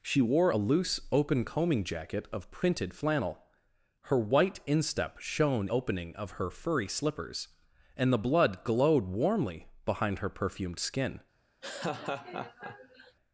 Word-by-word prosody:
She 140 - +3
wore 155 +9 +5
a - - +3
loose 155 - +2
open 140 -3 +3
combing 155 - +1
jacket 85 +5 -6
of 105 -2 -8
printed 130 - -1
flannel. 150 -1 -1 0.6
Her 135 -3 +2
white 140 - +3
instep 150 +1 0
shone 130 -10 +1
opening 95 -9 -2
of 105 0 -8
her 95 -3 -4
furry 155 -11 -1
slippers 150 +9 -3 0.5
and 130 0 +3
the - - +6
blood 120 - +3
glowed 130 +3 +4
warmly 120 - 0 0.2
behind - - -1
her - - -3
perfumed 90 -3 -5
skin. - - -2
130 Hz, 125 wpm, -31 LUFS, 100-155 Hz, 0.6 s, the